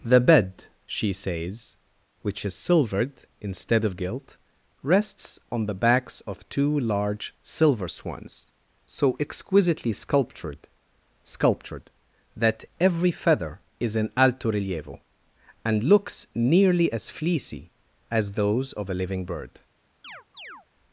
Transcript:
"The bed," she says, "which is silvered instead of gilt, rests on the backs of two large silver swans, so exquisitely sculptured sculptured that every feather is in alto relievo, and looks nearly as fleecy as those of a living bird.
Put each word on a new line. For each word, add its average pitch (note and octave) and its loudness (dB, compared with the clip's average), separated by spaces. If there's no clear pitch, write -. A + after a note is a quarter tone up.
"The B2 6
bed," B2 4
she - -2
says, F2+ -6
"which G#2 -4
is G2 -2
silvered C3 0
instead G#2 0
of F#2+ -2
gilt, F#2+ -6
rests - 0
on A2+ -2
the G2+ -4
backs A#2 2
of - -12
two D3 0
large G#2 -2
silver A#2 2
swans, - -10
so - -2
exquisitely E3+ 0
sculptured - -2
sculptured - -2
that A2 0
every F3 2
feather F2+ 0
is A2 -2
in G#2+ 0
alto B2+ 2
relievo, F#2 -4
and A2 0
looks G3+ 2
nearly E3+ 2
as - -4
fleecy D3 -4
as G#2+ 0
those G#2+ 0
of G2 -6
a F#2+ -2
living F#2 -2
bird. D#2 -10